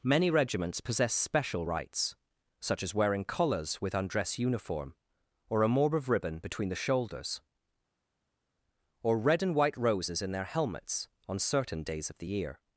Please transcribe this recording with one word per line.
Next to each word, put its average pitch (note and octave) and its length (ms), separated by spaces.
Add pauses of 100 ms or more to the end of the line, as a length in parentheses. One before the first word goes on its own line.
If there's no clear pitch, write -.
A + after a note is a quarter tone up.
Many D#3+ 280
Regiments G#2+ 500
possess A#2+ 340
special F#2+ 540
rights, - 500 (460)
such - 220
as F#2 100
wearing G2+ 320
collars G#2+ 560
with G2 140
undress F#2+ 420
uniform, G2+ 560 (560)
or A2 140
a A2 60
morb C#3+ 240
of D3 140
ribbon F2+ 300
between F#2+ 320
the F#2 60
shoulders, A#2 640 (1600)
or A2+ 160
red D3+ 240
and F3+ 140
white D3 200
roses G2+ 460
in F#2+ 80
their F#2+ 140
helmets - 640 (200)
on F#2+ 120
certain C3 420
days D#2 300
of - 80
the E2+ 80
year. F2+ 340 (160)